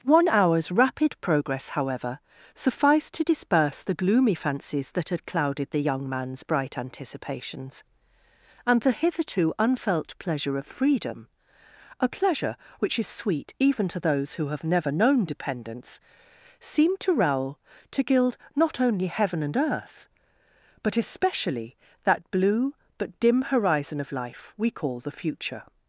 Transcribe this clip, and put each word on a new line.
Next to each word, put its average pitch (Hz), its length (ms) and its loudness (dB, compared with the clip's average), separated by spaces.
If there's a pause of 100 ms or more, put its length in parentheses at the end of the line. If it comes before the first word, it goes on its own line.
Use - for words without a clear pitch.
One 330 220 6
hour's 170 440 4
rapid 262 500 2
progress, 143 480 0
however, 135 520 -4 (320)
sufficed - 600 2
to 320 100 -4
disperse 160 600 0
the 185 100 -2
gloomy 208 400 2
fancies 139 580 -4
that - 180 -4
had 175 160 -4
clouded 143 460 -2
the 147 100 0
young 135 260 -2
man's 131 340 -6
bright 135 360 -2
anticipations; 131 1040 -10 (840)
and 240 160 4
the 269 120 4
hitherto 208 640 0
unfelt 220 600 0
pleasure 143 380 -4
of 139 100 -6
freedom, 233 600 -2 (720)
a 254 80 2
pleasure 269 480 0 (220)
which - 200 -2
is 226 100 -2
sweet - 520 -4
even 262 300 2
to 180 100 -6
those 143 360 0
who 151 120 -2
have 147 160 -6
never 160 260 2
known 220 360 2
dependence, 123 760 -8 (640)
seemed 349 400 2
to 381 100 0
Raoul 143 480 0 (320)
to 277 100 0
gild 254 360 2 (180)
not 302 240 2
only 208 280 2
Heaven 175 340 0
and 147 160 -2
earth, 247 500 -4 (720)
but - 140 -2
especially 151 800 -2 (300)
that - 260 2
blue 214 420 2 (240)
but - 220 -8
dim 233 220 4
horizon 165 580 0
of 143 140 -6
life 123 420 -8
we 233 140 0
call 127 320 -4
the 143 100 -8
future. - 520 -6 (240)